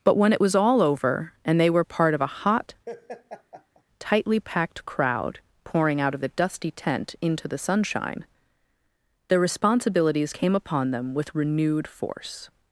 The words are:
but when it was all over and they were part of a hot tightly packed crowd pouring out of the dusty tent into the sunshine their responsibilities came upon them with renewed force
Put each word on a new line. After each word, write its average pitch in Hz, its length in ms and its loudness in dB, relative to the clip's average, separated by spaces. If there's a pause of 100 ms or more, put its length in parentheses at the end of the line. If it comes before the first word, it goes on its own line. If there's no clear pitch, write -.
but - 140 6
when 208 160 6
it - 80 0
was 196 140 2
all 220 260 4
over 143 520 0 (120)
and 165 140 4
they 165 100 4
were 170 140 2
part 160 300 2
of 143 80 -2
a - 200 -4
hot - 320 0 (1300)
tightly 214 400 0
packed - 460 -4
crowd 123 540 -2 (240)
pouring 156 360 0
out 139 140 0
of 139 60 -8
the 135 100 -4
dusty 175 400 -4
tent - 520 -6
into 160 260 -2
the 147 100 -6
sunshine - 680 -4 (1040)
their 185 120 4
responsibilities 175 920 2
came 185 240 0
upon 139 360 -2
them 127 220 -4
with 147 220 -4
renewed 156 520 0
force - 640 -10 (220)